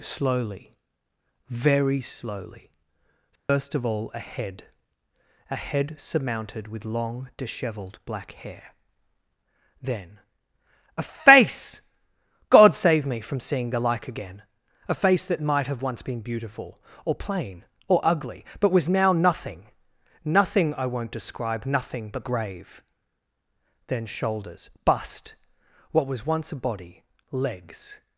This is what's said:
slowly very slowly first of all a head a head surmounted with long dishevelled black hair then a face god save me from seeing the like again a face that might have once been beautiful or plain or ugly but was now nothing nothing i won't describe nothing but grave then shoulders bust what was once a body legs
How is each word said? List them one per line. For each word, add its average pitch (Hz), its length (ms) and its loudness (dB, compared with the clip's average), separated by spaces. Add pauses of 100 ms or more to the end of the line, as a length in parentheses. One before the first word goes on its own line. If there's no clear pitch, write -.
slowly 123 680 -2 (760)
very 139 540 2
slowly 101 720 -8 (600)
first - 440 -2
of 123 100 0
all 110 300 0
a 113 40 -6
head 98 440 -8 (880)
a 139 40 -2
head 143 440 -2
surmounted 113 680 -2
with 107 180 -8
long 117 520 -4
dishevelled 107 680 -6
black 104 260 -8
hair - 420 -14 (1040)
then 104 400 -8 (800)
a 165 60 -6
face - 800 2 (680)
god 214 240 10
save 160 320 2
me 120 160 -4
from - 180 -6
seeing 127 300 -4
the 120 100 -2
like 120 280 0
again 101 340 -10 (460)
a 175 80 0
face 185 300 4
that - 140 0
might 147 280 0
have 131 160 -4
once 127 180 -4
been 123 200 -6
beautiful 110 600 -8 (240)
or 160 80 0
plain 120 500 -4 (240)
or 180 160 4
ugly 151 400 0 (160)
but 196 120 4
was 170 180 4
now 190 240 6
nothing 160 520 2 (600)
nothing 165 480 6
i 131 140 -2
won't 120 240 -2
describe 113 560 -4
nothing 127 420 -2
but 120 160 -6
grave 107 580 -6 (1040)
then 113 180 -2
shoulders 110 640 -6 (160)
bust - 500 0 (580)
what 147 140 4
was 127 200 -6
once 160 260 -2
a 143 40 -6
body 95 480 -6 (260)
legs 107 720 -6 (160)